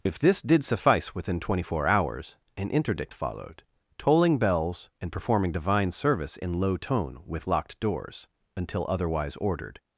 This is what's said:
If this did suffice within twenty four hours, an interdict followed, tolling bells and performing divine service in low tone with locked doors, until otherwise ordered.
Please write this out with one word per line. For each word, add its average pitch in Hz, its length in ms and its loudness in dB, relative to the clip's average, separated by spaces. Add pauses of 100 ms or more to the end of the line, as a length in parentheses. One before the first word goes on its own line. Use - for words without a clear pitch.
If 92 140 -2
this 185 240 4
did 156 240 4
suffice 110 480 2
within 90 260 -2
twenty 92 220 0
four 78 240 -2
hours, 76 500 2 (220)
an 98 140 -4
interdict 85 420 -2
followed, 57 520 -10 (340)
tolling 165 400 4
bells 90 520 0 (120)
and 85 100 -6
performing 98 400 0
divine 92 400 0
service 95 460 -2
in 87 240 -4
low 95 160 0
tone 76 500 -4
with 80 200 -6
locked 85 340 -2
doors, 73 480 -6 (260)
until 90 320 -4
otherwise 80 500 -2
ordered. 76 440 -6 (160)